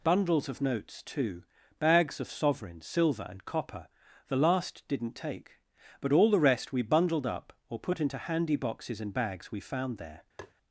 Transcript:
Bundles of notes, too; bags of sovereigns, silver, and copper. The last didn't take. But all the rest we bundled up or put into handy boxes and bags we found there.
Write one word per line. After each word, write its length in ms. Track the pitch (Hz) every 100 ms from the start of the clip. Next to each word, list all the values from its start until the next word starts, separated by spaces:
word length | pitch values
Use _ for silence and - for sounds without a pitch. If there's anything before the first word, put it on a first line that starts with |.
Bundles 460 | 160 190 175 160 -
of 120 | 123
notes, 420 | 139 117 - -
too; 400 | - - 113 87 - _ _ _
bags 400 | 156 170 156 -
of 80 | 131
sovereigns, 580 | - 151 139 95 85
silver, 400 | - 170 165 120 -
and 140 | 98
copper. 440 | - 160 - 87 82 _ _ - _
The 100 | 135
last 460 | 156 185 - - -
didn't 280 | 135 117
take. 440 | - 156 131 - _ _ _ - -
But 140 | 139
all 180 | 147 220
the 80 | 202
rest 320 | 143 123 -
we 100 | 127
bundled 460 | 110 156 180 160 123
up 260 | 90 - _ _
or 120 | 117
put 200 | - 175
into 180 | 147 123
handy 380 | - 165 160
boxes 460 | 147 123 113 - 107
and 120 | 107
bags 380 | 113 110 90 -
we 80 | 104
found 380 | - 131 131 104
there. 260 | 80 76 _ - - _ _